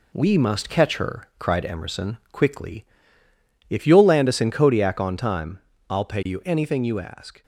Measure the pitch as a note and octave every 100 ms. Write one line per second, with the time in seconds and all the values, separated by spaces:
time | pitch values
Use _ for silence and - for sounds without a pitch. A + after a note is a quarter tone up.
0 | _ - E3+ G3 A2+ G#2+ - - D3+ -
1 | - - - _ - F2 - E2 D#2+ -
2 | F#2+ A2+ _ - C#3+ - - A2 _ _
3 | _ _ _ _ _ _ _ G#2+ D3 F3+
4 | G3+ D3+ C3 - A2+ - D3 A2+ G2 -
5 | F#2+ F#2 A#2+ F2+ D#2+ G2 _ _ _ F#2+
6 | G2+ G#2 F#2+ F#2 F#3 D#3+ D3+ C#3 A#2+ G#2+
7 | F2 - - _